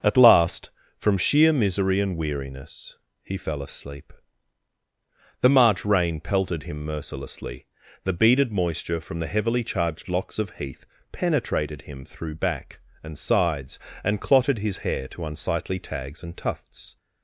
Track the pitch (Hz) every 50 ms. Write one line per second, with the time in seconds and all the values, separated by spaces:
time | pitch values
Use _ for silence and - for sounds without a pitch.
0 | - 107 - 127 123 117 101 87 85 85 - - - - _ _ _ _ _ _
1 | - 107 98 92 - - - 147 156 160 156 139 107 98 90 101 95 95 95 98
2 | 101 98 90 82 80 76 71 69 69 67 67 67 67 - - - - - - _
3 | _ _ _ _ _ - 98 87 - 82 76 71 71 - - - - 73 71 71
4 | - _ - - _ _ _ _ _ _ _ _ _ _ _ _ _ _ _ _
5 | _ _ _ _ _ _ _ _ - 131 139 135 123 113 101 - - 101 104 92
6 | 87 85 82 76 - - 104 98 95 - 90 78 76 87 80 76 76 76 76 76
7 | 71 - - 67 67 64 - - - 62 62 64 _ _ _ _ _ - - _
8 | _ 98 90 90 113 117 123 131 139 117 107 95 90 85 82 - - - 82 80
9 | - - 87 82 82 73 104 107 104 117 120 123 117 - - 95 85 85 80 -
10 | - - 87 90 - - - - 107 - - - 78 69 69 - - _ _ _
11 | _ _ - - 185 175 165 135 - - 92 80 76 73 76 71 - - 71 67
12 | 67 - - - 82 80 78 76 - 90 80 67 - - - - _ _ _ _
13 | - 80 78 - - - 117 101 90 85 78 71 67 67 - - - - - -
14 | - 101 104 101 - - 143 135 127 - 131 110 101 107 95 - - 95 80 67
15 | 67 65 - - 82 78 78 - - - 85 82 - - 95 92 - - - 67
16 | 67 69 71 - - 85 82 - - 123 82 - _ _ - - - - - _
17 | _ _ _ _